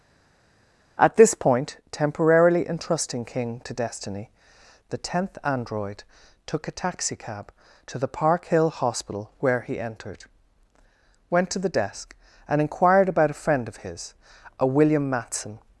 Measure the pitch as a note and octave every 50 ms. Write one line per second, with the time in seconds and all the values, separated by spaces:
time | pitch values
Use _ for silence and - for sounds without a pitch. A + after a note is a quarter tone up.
0 | _ _ _ _ _ _ _ _ _ _ _ _ _ _ _ _ _ _ _ -
1 | - D#3+ - - A3+ G#3+ - _ - D3 B2 B2 D3 - - - _ _ - -
2 | D3+ D3 - - E3 D#3 D#3+ E3 E3+ F3 F3 F3 - - E3+ E3 - - E3+ D3
3 | - - - B2 A#2 - - B2+ A#2+ A#2 A#2 A#2+ _ - B2+ - A#2 A2 - -
4 | - A2+ G2 G2+ G#2+ _ _ _ _ _ _ _ - - - _ _ _ - -
5 | - - - F3 F#3+ F#3+ - - - D3 C3+ B2 A#2+ - G#2+ G#2+ G#2 G2 G#2 -
6 | - _ _ _ - - _ _ _ - - D3+ - - - - - F3+ - -
7 | - - A#2 - - - A2 G2+ G2 - _ _ _ _ _ _ _ - - B2+
8 | C3+ B2 - - D#3 D#3 E3+ F3 - - F3+ D#3+ D#3+ D#3+ - - C#3+ A#2+ A2+ -
9 | - - G2 G2+ G#2 - _ _ - C3 B2 A#2+ - - C3 - A2+ A#2 A2 _
10 | - G#2+ F2 - - _ _ _ _ _ _ _ _ _ _ _ _ _ _ _
11 | _ _ _ _ _ _ F3 F3 F#3 F3+ - G3 F3+ F#3 - B2 G2+ G2 - -
12 | - _ - _ _ _ _ _ _ - D3+ D3+ D3+ D3 - - F#3 F3+ F#3 G3
13 | F#3+ F#3 E3 E3+ D#3 D3 C#3+ - - D#3+ D3+ C3 A#2 A2 - - - F#2+ E2+ -
14 | - - _ _ _ _ - - - - _ - C3 C3 C3 D3 D3+ D3+ D3+ D3
15 | C#3+ C3+ C3 B2 A#2 - - - - G#2+ G#2 A2 _ _ _ _